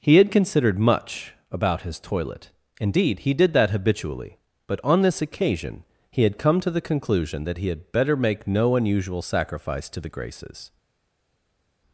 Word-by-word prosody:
He 150 0 +8
had 200 +3 +8
considered 150 - +3
much 115 -1 0 0.2
about - - -1
his 80 -3 -8
toilet; - - -6 0.3
indeed, 100 -1 +1
he 140 0 -1
did 180 +3 +4
that 105 - +5
habitually; 95 - -3 0.3
but - - -5
on 170 +8 +4
this 185 -4 +2
occasion 155 - -3 0.3
he 125 - +1
had 105 -1 +1
come 155 +4 +3
to 180 - -2
the 170 0 -2
conclusion 100 - -2
that 85 +1 -6
he 95 - -4
had 85 0 -7
better 150 +3 +2
make 110 -6 -1
no 110 +5 +2
unusual 100 -6 -1
sacrifice - - -4
to - - -9
the - - -10
Graces. - - -12
110 Hz, 165 wpm, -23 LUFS, 95-150 Hz, 0.3 s, He